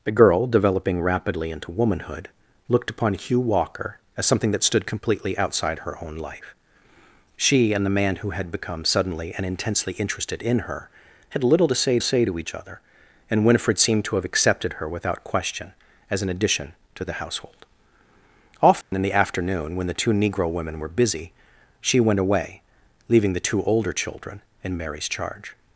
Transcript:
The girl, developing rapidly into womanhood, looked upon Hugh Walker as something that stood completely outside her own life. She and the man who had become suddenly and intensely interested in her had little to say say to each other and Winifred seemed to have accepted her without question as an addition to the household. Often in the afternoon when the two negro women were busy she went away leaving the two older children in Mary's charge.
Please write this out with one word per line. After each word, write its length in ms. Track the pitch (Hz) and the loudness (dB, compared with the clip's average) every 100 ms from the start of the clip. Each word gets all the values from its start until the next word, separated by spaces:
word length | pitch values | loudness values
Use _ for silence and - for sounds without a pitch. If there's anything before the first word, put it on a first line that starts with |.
The 80 | - | -2
girl, 360 | 110 107 87 127 | 8 8 8 4
developing 560 | 113 98 95 - 87 | 4 4 2 0 0
rapidly 480 | 87 90 - 82 80 | 0 0 -2 -4 -6
into 180 | 80 - | -8 -8
womanhood, 580 | 87 117 85 - 71 - _ _ _ - | 0 0 0 -6 -10 -12 _ _ _ -2
looked 220 | 120 - | 0 0
upon 240 | - 113 | -2 -2
Hugh 260 | 95 - 123 | -2 0 0
Walker 600 | 123 98 80 - - - _ - | 2 0 0 -6 -10 -12 _ -4
as 80 | |
something 260 | - - 113 | 2 2 2
that 120 | 101 | 0
stood 240 | - 113 - | 2 0 -2
completely 500 | 107 - 101 98 95 | -6 -2 -2 -2 -2
outside 420 | 98 - 80 80 | -2 -2 -4 -4
her 240 | 85 78 | -8 -10
own 120 | 82 | -10
life. 400 | 78 76 - - - _ _ _ - - _ _ - | -10 -10 -12 -18 -20 _ _ _ -20 -20 _ _ -4
She 340 | - 139 110 | 2 4 4
and 140 | 101 | 2
the 100 | 98 | 2
man 220 | 98 101 95 | 2 2 0
who 140 | 101 | -4
had 200 | 90 87 | -6 -6
become 320 | 82 - 82 | -8 -8 -4
suddenly 480 | 82 - 95 82 82 - | 0 0 0 -4 -6 -4
and 80 | |
intensely 480 | 95 92 - 101 - | -4 -2 -2 -2 -4
interested 480 | 90 101 - - - | -4 -4 -4 -6 -4
in 180 | 110 120 | 0 0
her 300 | - 71 - - - - _ | 0 -8 -10 -20 -20 -20 _
had 140 | - | 0
little 240 | 123 165 165 | 4 4 4
to 80 | |
say 240 | 123 - 120 | 2 2 2
say 240 | - 127 | 2 2
to 140 | 113 85 | 2 0
each 160 | 80 | -6
other 260 | 82 92 87 _ _ - _ _ | -10 -12 -18 _ _ -20 _ _
and 140 | 110 | 4
Winifred 340 | 110 117 - 107 | 6 6 2 2
seemed 240 | - 107 | 2 2
to 120 | - 101 | 0 -2
have 80 | |
accepted 500 | 90 - 110 101 90 | -2 2 2 2 -4
her 140 | - 80 | -6 -8
without 360 | 85 92 - | -4 -4 -6
question 480 | - 95 - - 95 _ _ _ _ | -4 -4 -4 -10 -14 _ _ _ _
as 120 | 98 | -2
an 60 | 95 | -2
addition 440 | 90 101 - 73 - _ - | 0 0 0 -4 -16 _ -10
to 80 | |
the 100 | 90 | -8
household. 500 | 82 78 - - _ - _ _ _ _ _ _ _ _ _ | -8 -8 -10 -12 _ -20 _ _ _ _ _ _ _ _ _
Often 360 | 160 185 - 95 | 4 4 -2 -2
in 60 | |
the 100 | 98 | 2
afternoon 640 | 98 95 - 87 92 76 90 | 2 2 0 -2 -2 -4 -4
when 100 | 90 | -4
the 60 | |
two 180 | 85 - | -2 0
negro 400 | 101 104 98 85 | 2 2 0 -2
women 280 | 85 80 78 | -2 -6 -8
were 100 | 78 | -6
busy 440 | 87 117 78 80 _ _ _ _ _ | 0 0 0 -10 _ _ _ _ _
she 200 | - 127 | 0 2
went 180 | 110 101 | 4 2
away 440 | 95 98 78 - _ _ _ _ - | 2 0 -2 -14 _ _ _ _ 4
leaving 240 | 117 101 | 4 4
the 80 | 90 | -2
two 220 | - 101 | -2 -2
older 300 | 92 113 98 | 2 0 0
children 480 | - - - - - _ _ | -4 -8 -8 -14 -16 _ _
in 120 | 95 87 | -6 -6
Mary's 320 | 80 76 - | -6 -8 -8
charge. 480 | - 87 - - - _ | -6 -6 -8 -16 -18 _